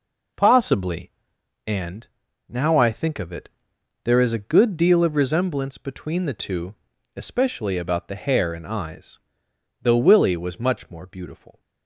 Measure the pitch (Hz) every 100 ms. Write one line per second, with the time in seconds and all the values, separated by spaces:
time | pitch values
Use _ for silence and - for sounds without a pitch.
0 | _ _ _ - 202 254 - 113 90 82
1 | - _ _ _ _ _ - 101 85 98
2 | - _ _ _ _ 123 151 156 120 113
3 | 160 - 87 85 - _ _ _ _ _
4 | - 123 123 113 - 170 233 165 175 175
5 | 170 151 135 156 185 147 135 - - -
6 | - 170 175 117 - 90 87 - _ _
7 | _ - - - 262 - 104 92 87 87
8 | - 98 - 123 87 82 82 107 80 82
9 | - - _ _ _ _ _ _ 123 120
10 | 139 208 110 87 90 87 123 123 - 82
11 | 87 92 85 80 - _ _ _